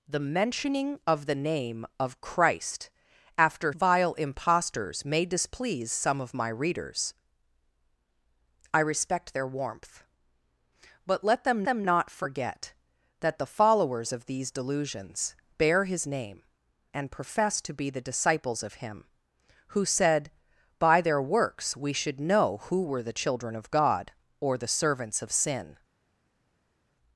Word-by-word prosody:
The 150 0 -2
mentioning 260 - -1
of 155 -3 +2
the 150 -1 0
name 135 -6 -3
of 130 0 -3
Christ, - - +1 0.5
after 160 -2 +4
vile 180 +1 +4
impostors 170 +2 0
may 155 +4 +2
displease 180 - -2
some 140 -1 +1
of 125 -1 -9
my 115 -3 -2
readers 145 +10 -2 1.6
I 160 - +7
respect 155 +4 0
their 135 0 -2
warmth; 130 -3 -8 1.0
but 190 +1 0
let 240 +3 +4
them 240 -7 +2
them 225 -5 0
not 175 -2 +3
forget, 135 -3 -6 0.5
that 160 -1 0
the 140 - -3
followers 150 - +4
of 120 -1 -7
these 130 -1 -5
delusions 135 - -4 0.2
bear 165 +5 +5
his 180 -4 -2
name, 130 -8 -7 0.5
and 140 -1 -6
profess 210 - 0
to 165 - -8
be 145 -2 -5
the 130 -1 -7
disciples 130 -2 0
of 105 - -10
him, 110 -5 -13 0.6
who 205 - 0
said, 155 -4 +4 0.5
by 165 +1 +8
their 155 -5 +2
works 210 - 0
we 145 +3 -3
should 140 0 -2
know 195 +9 +3
who 185 +1 -1
were 135 -8 -3
the 115 - -6
children 120 -1 -3
of 110 -1 -11
God 150 -1 +2 0.3
or 135 -3 0
the 120 -1 -8
servants 130 -7 +1
of - - -10
sin. - - 0
150 Hz, 135 wpm, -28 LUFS, 130-175 Hz, 1.6 s, by